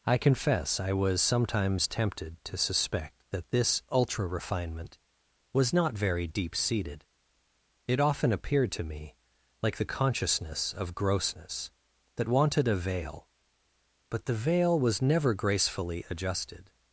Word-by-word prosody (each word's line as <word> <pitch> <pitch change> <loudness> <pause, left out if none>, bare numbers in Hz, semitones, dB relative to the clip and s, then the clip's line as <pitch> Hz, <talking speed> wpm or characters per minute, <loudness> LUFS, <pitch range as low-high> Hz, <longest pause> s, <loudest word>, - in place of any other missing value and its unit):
I 125 - +3
confess 135 -1 +2
I 95 0 -2
was 95 -1 +2
sometimes 105 -6 +2
tempted 90 -7 -4
to - - -8
suspect - - 0
that 90 -3 -7
this 120 -1 +3
ultra 125 -6 +1
refinement 85 -2 -6 0.5
was 130 +1 +3
not 160 -11 +2
very 90 -4 0
deep 85 0 -5
seated. 75 -10 -1 0.8
It 125 +3 +1
often 145 -5 +3
appeared 130 +6 +1
to - - -3
me 75 -1 -11 0.5
like - - 0
the - - -2
consciousness 135 -3 0
of 90 -2 -7
grossness, 100 -2 -1 0.5
that 120 -1 -2
wanted 145 +1 +3
a 110 - +3
veil; 90 -2 -5 0.8
but - - -6
the 125 - 0
veil 170 +8 +2
was 120 -6 +1
never 140 -3 +3
gracefully 95 -3 0
adjusted. 90 +1 -5
100 Hz, 135 wpm, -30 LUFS, 90-125 Hz, 0.8 s, I